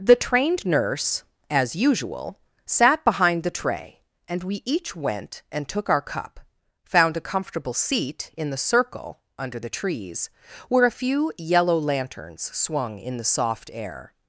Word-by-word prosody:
The 245 Hz, +5 st, +10 dB
Trained 270 Hz, +9 st, +2 dB
Nurse, -, -, +1 dB, 0.2 s
as 135 Hz, -2 st, +2 dB
usual, 265 Hz, +5 st, 0 dB, 0.2 s
sat 275 Hz, +7 st, +5 dB
behind 175 Hz, -6 st, +4 dB
the 175 Hz, -, 0 dB
tray, -, -, -5 dB, 0.3 s
and 175 Hz, 0 st, -3 dB
we 195 Hz, +2 st, -5 dB
each 325 Hz, -, -2 dB
went 105 Hz, -, -5 dB
and 145 Hz, -2 st, -5 dB
took 210 Hz, 0 st, -4 dB
our -, -, +5 dB
cup, 145 Hz, -, -9 dB, 0.5 s
found 165 Hz, -1 st, +5 dB
a -, -, -10 dB
comfortable 170 Hz, -9 st, -4 dB
seat 145 Hz, -, -1 dB
in 155 Hz, -2 st, -4 dB
the 135 Hz, -1 st, -2 dB
circle 245 Hz, +1 st, +1 dB, 0.2 s
under 125 Hz, -3 st, -6 dB
the 120 Hz, -, -7 dB
trees, 110 Hz, -, -4 dB, 0.4 s
where 250 Hz, 0 st, +7 dB
a 240 Hz, -, -1 dB
few 275 Hz, +5 st, 0 dB
yellow 175 Hz, 0 st, +3 dB
lanterns 130 Hz, -, -4 dB, 0.2 s
swung 130 Hz, -9 st, -1 dB
in 125 Hz, +4 st, -7 dB
the 115 Hz, -1 st, -1 dB
soft 115 Hz, 0 st, +1 dB
air. -, -, -10 dB
170 Hz, 155 wpm, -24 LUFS, -, 0.5 s, The